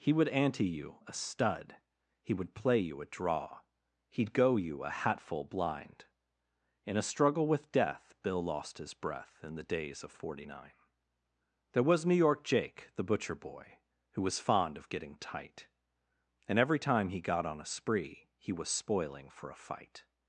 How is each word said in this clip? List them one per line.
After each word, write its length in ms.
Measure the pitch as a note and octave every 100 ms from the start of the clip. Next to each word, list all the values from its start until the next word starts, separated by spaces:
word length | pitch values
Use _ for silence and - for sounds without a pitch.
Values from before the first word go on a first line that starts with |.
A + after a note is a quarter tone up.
He 120 | -
would 160 | D#3 D3+
ante 360 | C3+ C#3 -
you 320 | G2 D#2 C#2+ -
a 80 | -
stud, 640 | - - - A2+ F2+ - - _ _ _ _
he 100 | -
would 220 | F#2+ F2
play 240 | - C3 A#2+
you 220 | F2 C#2
a 40 |
draw, 540 | D2 - F2+ D#2 - - _ _ _ _ _
He'd 240 | - G#2+
go 240 | - B2+ A#2
you 260 | E2 C#2
a 60 | C#2+
hatful 540 | - A#2 G2+ - D#2
blind, 640 | C#2+ F#2+ E2+ D2+ - - - _ _ _ _ _ _ _ -
In 100 | G#2
a 60 |
struggle 420 | - - C#3+ D#3
with 260 | D3+ D3 _
death 440 | C3 F#2 C#2 _ _
Bill 200 | G2 F2+
lost 360 | E2+ D2 - -
his 160 | D2
breath 440 | - E2 C2+ - _
In 100 | D#2
the 160 | D#2+ D#2
days 340 | E2 D2+ C#2
of 80 | -
Forty 360 | - E2 C#2+ D2
Nine. 260 | C#2 C#2 _ _ _ _ _ _ _ _ _ _
There 100 | C3
was 220 | C3+ E3+ E3
New 100 | F3+
York 300 | D#3 D3 -
Jake, 420 | A#2+ D2 - - -
the 80 |
butcher 320 | F#2+ G#2 - D#2+
boy, 440 | D2 C#2 - - _ _ _
Who 100 | -
was 260 | F#2+ - -
fond 300 | G#2 E2 D2
of 100 | -
getting 280 | D#2+ D2+ D2
tight. 520 | - D2+ - - - _ _ _ _ _ _ _ -
And 100 | G#2+
every 220 | C3 D#3
time 300 | C#3+ A#2 G2
he 100 | F#2
got 260 | E2 E2+ E2
on 140 | D2+
a 60 | D#2
spree 640 | - - G#2+ C#2+ - _ _
He 160 | -
was 160 | F2 D#2
spoiling 580 | - - G2+ D2+ C#2 C2+
for 220 | - C#2
a 120 | -
fight. 440 | - - - - _ _